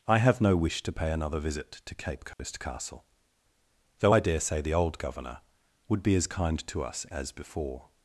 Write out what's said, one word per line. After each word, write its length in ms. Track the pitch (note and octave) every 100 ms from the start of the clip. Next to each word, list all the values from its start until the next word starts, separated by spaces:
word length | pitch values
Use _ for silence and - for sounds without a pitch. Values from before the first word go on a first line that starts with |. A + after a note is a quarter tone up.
| -
I 100 | A2+
have 240 | B2 A#2+
no 160 | G#2 F2
wish 240 | E2 -
to 80 | -
pay 200 | - D#2+
another 280 | D#2+ D#2 D#2
visit 440 | D#2 D2 - -
to 80 | -
Cape 320 | - - C#2
Coast 340 | - - - -
Castle, 460 | - A#1+ - B1 _ _ _ _ _ _ _ _ _ _
though 160 | G#2
I 80 | A2
dare 180 | F#2 E2
say 220 | - D#2
the 140 | D2+
old 220 | D#2+ E2+ -
governor 440 | C2+ C2+ B1 A#1+ _ _ _ _ _
would 140 | G#2
be 120 | G2+ F#2+
as 100 | E2+
kind 380 | - E2 D#2+ -
to 140 | E2
us 240 | B1 - -
as 260 | D#2 C2+
before." 560 | - D#2 - C#2+ C2 - _